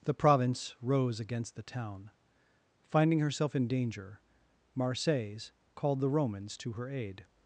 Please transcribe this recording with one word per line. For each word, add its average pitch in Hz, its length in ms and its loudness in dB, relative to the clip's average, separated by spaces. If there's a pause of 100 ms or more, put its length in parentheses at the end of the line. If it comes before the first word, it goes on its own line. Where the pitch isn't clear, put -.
The 147 100 0
province 127 680 4
rose 123 380 0
against 117 380 -6
the 107 80 -12
town; 107 480 -10 (720)
finding 160 380 4
herself 147 340 0
in 127 120 2
danger, 107 540 -2 (540)
Marseilles 123 760 -2 (240)
called 139 260 0
the 135 80 2
Romans 107 500 -2
to 120 140 -6
her 120 160 -8
aid. 101 380 -8 (200)